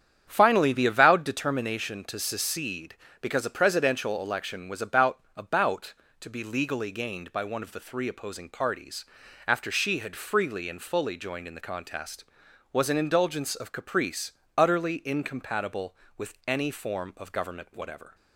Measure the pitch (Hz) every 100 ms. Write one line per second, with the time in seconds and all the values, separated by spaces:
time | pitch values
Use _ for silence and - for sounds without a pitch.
0 | _ _ _ - 214 220 143 127 123 110
1 | 147 180 143 - 147 135 117 110 - 101
2 | 95 110 - 107 - 165 131 87 80 -
3 | - - 120 135 104 - 190 180 139 127
4 | 113 104 98 98 - 95 90 98 - 127
5 | 131 - _ - 104 175 170 95 - -
6 | _ _ - 117 110 123 139 131 104 98
7 | 120 92 87 104 101 113 110 - - 127
8 | 127 - 104 90 85 - 127 98 - -
9 | - - - - - 120 110 - 202 170
10 | 107 - - 208 170 101 87 87 - 175
11 | 135 87 95 87 85 82 - 90 82 78
12 | 78 - - _ - - _ 127 135 147
13 | 151 170 180 151 135 - 120 - - 190
14 | 104 - - _ _ - 165 175 165 165
15 | 135 143 143 135 - 110 101 98 92 _
16 | - - 104 - - 135 147 - 110 98
17 | 92 - 98 - 90 87 87 90 82 73
18 | 78 _ _